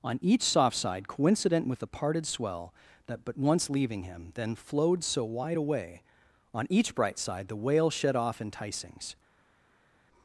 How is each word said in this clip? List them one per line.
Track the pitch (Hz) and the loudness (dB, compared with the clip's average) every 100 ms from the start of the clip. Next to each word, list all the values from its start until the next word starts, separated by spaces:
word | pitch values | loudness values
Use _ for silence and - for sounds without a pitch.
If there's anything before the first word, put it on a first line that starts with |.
On | 117 123 | -2 0
each | 180 240 | 4 4
soft | - 165 127 | 4 4 4
side, | - 104 92 104 | 2 -4 -4 -8
coincident | - 151 214 190 165 131 | 2 4 4 4 2 0
with | 123 | -4
the | - | -8
parted | - 151 160 | -4 -2 -2
swell, | 156 - 107 87 87 _ - - | -4 -4 -4 -6 -10 _ -20 -20
that | - 117 | -10 -8
but | - 120 | -8 0
once | 139 165 - | 4 4 2
leaving | 139 127 104 | 0 0 -2
him, | 92 87 85 | -8 -12 -12
then | 120 113 113 | -6 -4 -6
flowed | - 147 165 180 | -2 2 4 2
so | - 143 | 0 -2
wide | 113 117 147 170 | -2 -4 -2 -2
away, | 147 139 85 87 _ _ _ _ _ | 0 -2 -4 -14 _ _ _ _ _
on | 113 127 | -6 2
each | 190 233 | 2 2
bright | - 104 - | 2 0 0
side, | - 90 98 | -6 -6 -6
the | 107 | -4
whale | 120 151 160 | 2 4 4
shed | - 143 131 | 2 2 2
off | 117 - | 0 -2
enticings. | 107 - 104 - 85 - - - _ _ _ _ _ _ _ _ _ _ | -8 -6 -8 -8 -12 -14 -14 -16 _ _ _ _ _ _ _ _ _ _